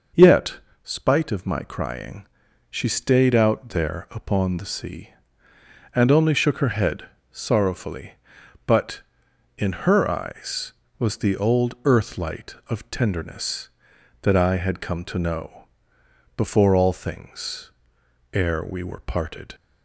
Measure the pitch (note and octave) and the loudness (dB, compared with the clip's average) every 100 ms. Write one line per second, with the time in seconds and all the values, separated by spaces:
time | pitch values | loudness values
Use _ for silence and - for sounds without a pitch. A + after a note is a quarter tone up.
0 | _ - F3+ F2+ - - _ _ - - | _ 8 8 8 2 -16 _ _ -14 -4
1 | - D3+ D#3 G2 - D2 - - C#2 A#1+ | 0 0 -2 -6 -4 -6 -6 -8 -6 -8
2 | G#1+ G2 - _ _ _ _ - A#2 - | -12 -14 -18 _ _ _ _ -6 -4 -4
3 | - B2+ C3 A#2 A2 - A#2 E2+ D#2 E2 | 2 4 6 4 2 0 -4 -4 -2 -6
4 | - A2+ - G2 F#2+ F2+ F#2+ - E2+ F2 | -10 -14 -2 0 0 -4 -6 -10 -10 -12
5 | - _ _ _ _ _ _ - - - | -16 _ _ _ _ _ _ -20 -6 0
6 | B2 D3 D#3+ C#3+ - - B2+ G#2 F2+ - | 4 4 4 2 0 0 -2 0 -2 -2
7 | - _ _ - - A#2 G2 F2+ E2 D#2 | -14 _ _ -16 0 2 2 -2 -10 -12
8 | - _ _ - - - - A2+ - - | -14 _ _ -20 -20 -14 2 2 2 -16
9 | _ _ _ _ _ - G2 F2+ - G3+ | _ _ _ _ _ -6 -4 -2 2 2
10 | - E2+ G1+ - - - - _ _ _ | 2 -4 -6 -12 -12 -10 -12 _ _ _
11 | A2+ - G#2 - G#2 B2 B2 - - A#2+ | -4 0 -2 0 0 2 0 -2 2 2
12 | - - E2 E2 - - - A2+ - - | 2 -8 -8 -8 -14 -20 -8 -8 -8 -4
13 | A#2 E2+ - G2 - - - _ _ _ | -2 -2 -8 -10 -10 -10 -14 _ _ _
14 | _ _ - F#2+ F2+ F#2 F2+ F2+ - E2+ | _ _ 2 2 2 0 -2 -4 -6 -8
15 | F2 F2+ E2+ E2 - - _ _ _ _ | -6 -4 -4 -4 -10 -18 _ _ _ _
16 | _ _ _ - G#2+ A2 G2+ F#2 F#2 F2 | _ _ _ -6 0 4 6 6 4 0
17 | - - - - - - - _ _ _ | -8 -10 -16 -14 -12 -12 -18 _ _ _
18 | _ _ _ G2+ F2 D#2+ F2+ F2+ F2+ F#2 | _ _ _ -2 -2 -2 -6 -8 -10 -10
19 | - F2+ - - - - _ _ | -6 -6 -6 -10 -18 -20 _ _